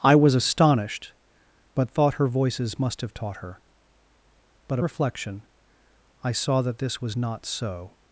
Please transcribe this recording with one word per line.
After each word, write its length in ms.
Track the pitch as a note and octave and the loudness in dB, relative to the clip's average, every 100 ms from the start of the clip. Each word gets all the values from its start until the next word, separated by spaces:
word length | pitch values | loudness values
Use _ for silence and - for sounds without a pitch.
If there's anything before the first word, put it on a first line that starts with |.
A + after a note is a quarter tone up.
I 120 | C3+ | 8
was 180 | D3 D3 | 8 8
astonished, 800 | B2+ - - D#3+ B2+ G#2 - - _ _ _ _ _ _ | 4 0 4 4 4 0 -10 -16 _ _ _ _ _ _
but 180 | - B2 | -4 -2
thought 220 | - C#3+ | 2 0
her 120 | - C#3 | 2 0
Voices 520 | B2+ C3 - A#2+ - | 2 0 -2 -6 -2
must 220 | C3 - | -4 -4
have 120 | A2+ | -10
taught 240 | - G#2 G2 | -8 -10 -10
her. 240 | F#2 F2 _ _ _ _ _ _ _ _ _ _ - | -14 -16 _ _ _ _ _ _ _ _ _ _ -6
But 120 | B2+ | -2
reflection 640 | C3+ - C#3 - G#2+ G2 - _ _ _ _ _ _ _ | -2 -2 -4 -4 -12 -12 -16 _ _ _ _ _ _ _
I 80 | B2+ | -6
saw 300 | A#2 - C3 | -4 0 0
that 180 | B2 A#2 | 0 -4
this 220 | C3 - | -6 -6
was 160 | A#2+ | -6
not 300 | A2 A#2+ A2 | -4 -4 -6
so. 480 | - - A2+ F2+ F#2 _ _ | -10 -8 -6 -8 -14 _ _